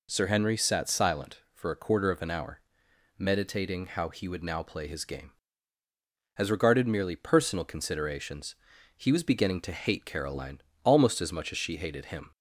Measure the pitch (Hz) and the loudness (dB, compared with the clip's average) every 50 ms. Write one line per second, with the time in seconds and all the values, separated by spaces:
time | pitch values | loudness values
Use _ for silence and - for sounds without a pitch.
0 | _ - - - 98 92 104 104 107 110 113 110 - - 104 85 - - - - | _ -6 -2 -2 2 2 2 2 2 2 0 0 0 0 0 0 0 -2 0 2
1 | 104 90 80 73 69 - - - _ _ _ - - 85 76 - - - 110 104 | 2 2 2 0 -6 -12 -16 -20 _ _ _ -8 -6 -6 -6 -6 0 2 2 2
2 | 98 95 87 - 85 85 85 82 67 - - - _ _ _ _ _ _ _ _ | 4 0 0 -2 -4 -4 -4 -4 -6 -8 -12 -18 _ _ _ _ _ _ _ _
3 | _ _ _ - 92 95 98 101 98 - - 104 95 90 92 90 92 - - 90 | _ _ _ -4 0 0 2 0 0 -2 -4 -4 -4 -4 -4 -6 -6 -6 -4 -4
4 | 85 82 - - - 90 90 85 85 85 82 80 80 - - 85 76 76 82 78 | -4 -4 -6 -8 -8 -6 -6 -6 -4 -4 -4 -4 -6 -6 -8 -8 -8 -8 -8 -10
5 | - - - 67 - 69 _ _ _ _ _ _ _ _ _ _ _ _ _ _ | -8 -10 -10 -12 -12 -18 _ _ _ _ _ _ _ _ _ _ _ _ _ _
6 | _ _ _ _ _ _ _ - 104 98 110 95 - 117 120 127 123 117 110 101 | _ _ _ _ _ _ _ -2 0 0 2 4 6 6 6 6 4 2 0 0
7 | 98 90 85 - - - - 160 147 - - 90 80 - - 78 - - 85 76 | 0 -2 -4 -6 0 4 4 4 4 4 -4 -4 -6 -6 -8 -8 -4 -4 -4 -4
8 | 76 76 73 71 - - - 73 - - - _ _ _ - - - _ _ _ | -2 -4 -4 -6 -8 -10 -10 -10 -12 -14 -16 _ _ _ -20 -20 -20 _ _ _
9 | - 131 143 175 165 - 127 - 107 95 92 87 - - 82 - - - 101 - | 2 2 2 2 2 2 2 4 4 2 2 -2 -4 -8 -10 -2 0 0 0 0
10 | _ - - 78 71 69 69 67 65 67 71 - _ _ _ _ _ 120 139 151 | _ -6 -6 -4 -4 -4 -4 -6 -8 -8 -12 -14 _ _ _ _ _ 6 8 8
11 | 135 113 - - 87 80 85 80 76 - 78 - - - 82 76 90 82 71 69 | 8 6 4 0 -4 -4 -4 -6 -6 -6 -6 -6 -4 -4 -4 -4 -6 -6 -6 -8
12 | - - 95 76 - - _ _ | -10 -8 -10 -10 -10 -14 _ _